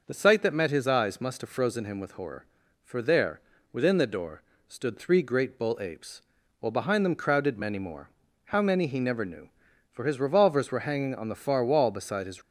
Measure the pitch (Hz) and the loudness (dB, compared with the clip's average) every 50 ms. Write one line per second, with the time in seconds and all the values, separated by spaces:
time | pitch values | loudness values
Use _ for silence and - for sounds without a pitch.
0 | _ - 139 - - 196 220 208 - 196 147 156 160 143 143 143 120 135 131 127 | _ -14 -12 4 6 6 6 6 2 0 2 2 0 2 2 0 2 2 2 2
1 | 110 101 92 - 123 127 123 - - - - - 127 120 110 117 107 104 101 98 | 2 0 -2 -4 -8 -8 -6 -8 -12 -8 -2 0 0 0 0 -4 -6 -6 -6 -8
2 | 95 - - - 92 80 67 67 - _ _ _ _ _ _ _ _ _ - 123 | -8 -10 -10 -12 -10 -10 -10 -14 -16 _ _ _ _ _ _ _ _ _ -8 -4
3 | 113 127 170 151 110 82 76 - _ _ _ _ _ _ - 123 131 180 196 180 | 0 2 2 2 2 0 -4 -10 _ _ _ _ _ _ -4 2 2 4 4 4
4 | 143 113 98 95 87 80 78 - _ _ _ _ _ _ - - - 123 101 - | 2 0 0 -6 -6 -6 -10 -16 _ _ _ _ _ _ -12 -6 -6 -6 -6 -6
5 | - - 180 185 147 120 123 127 135 131 - _ 113 113 117 - 104 87 80 - | 0 2 2 2 2 2 0 0 0 -2 -4 _ -4 -4 -2 -4 -6 -10 -10 -12
6 | - - - - _ _ _ _ _ _ _ _ - 113 113 127 110 170 208 208 | -16 -20 -20 -20 _ _ _ _ _ _ _ _ -6 -2 -2 -2 0 2 0 2
7 | 196 180 160 - - 156 143 143 143 143 123 98 107 107 104 98 95 90 78 71 | 2 0 0 -2 0 0 0 2 2 0 -2 -2 -6 -4 -4 -6 -6 -8 -10 -12
8 | 69 - _ _ _ _ _ _ _ - - 202 208 196 190 185 175 139 127 135 | -16 -18 _ _ _ _ _ _ _ -2 0 2 2 2 2 2 0 0 -2 -2
9 | 127 127 123 113 107 92 82 76 76 _ _ _ _ _ _ _ _ _ _ - | -2 -2 -2 -2 -4 -6 -8 -12 -18 _ _ _ _ _ _ _ _ _ _ -4
10 | 117 147 147 120 139 135 156 202 208 190 147 143 120 - 131 120 - 147 147 139 | -4 -4 -2 -2 -2 2 6 6 6 6 6 2 0 0 -4 -4 -2 -2 -2 -2
11 | 139 135 131 101 110 110 104 - - 143 139 131 120 120 147 156 135 113 98 101 | -2 -4 -4 -4 -6 -6 -6 -4 -2 0 0 0 2 2 4 4 4 2 0 -4
12 | - - 107 98 95 95 92 - - _ | -6 -6 -6 -6 -6 -8 -12 -14 -18 _